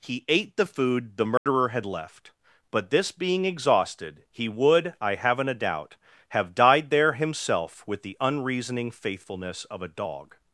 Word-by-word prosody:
He 125 0 -7
ate 175 +7 +2
the 210 - +4
food 125 - -2
the 110 - +1
murderer 125 +2 +2
had 120 -2 -4
left, 95 -5 -10 0.4
but 90 - -2
this 195 - +2
being 185 +1 -1
exhausted, 155 - 0
he 115 -1 -5
would, 155 +10 +4
I 100 -2 0
haven't 125 +4 +1
a - - 0
doubt, 115 - -5 0.3
have 90 0 -2
died 135 +4 +7
there 150 +1 +5
himself 155 - -3
with 100 -1 -6
the 95 -1 -12
unreasoning 125 -3 -2
faithfulness 95 -4 -8
of - - -12
a - - -8
dog. - - -9
125 Hz, 165 wpm, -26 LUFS, 105-150 Hz, 0.4 s, died